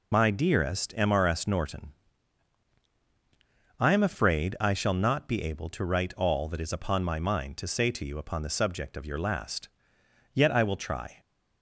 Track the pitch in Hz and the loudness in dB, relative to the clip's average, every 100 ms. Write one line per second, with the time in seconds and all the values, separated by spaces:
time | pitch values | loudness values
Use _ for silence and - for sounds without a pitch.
0 | _ 110 113 101 170 127 69 95 - 117 | _ 4 4 4 2 4 2 -2 -6 0
1 | 104 101 90 80 - 95 76 - 73 - | 2 4 4 2 0 0 -2 -6 -14 -20
2 | _ _ _ _ _ _ _ _ _ _ | _ _ _ _ _ _ _ _ _ _
3 | _ _ _ _ _ _ _ _ 127 202 | _ _ _ _ _ _ _ _ 4 4
4 | 202 - 101 78 87 - 104 101 107 92 | 2 4 4 4 0 0 0 2 2 2
5 | 107 143 - 110 80 78 85 - 92 90 | 2 0 -2 -4 -2 -6 -8 -4 0 0
6 | 92 - 92 71 78 82 80 90 - 95 | 0 0 0 0 -2 -6 -4 -6 -2 0
7 | 90 80 87 98 69 73 92 - 120 - | 0 0 -2 -2 -4 -8 -6 -2 -2 -2
8 | 69 73 - 82 76 - 107 85 71 - | -6 -8 -6 -6 -4 -2 -2 -2 -8 -10
9 | 73 71 98 80 50 - - _ _ _ | -6 -4 -4 -4 -6 -12 -12 _ _ _
10 | _ _ _ - 147 123 107 98 - 65 | _ _ _ 0 2 2 0 -2 -6 -6
11 | 58 - _ _ _ _ | -8 -18 _ _ _ _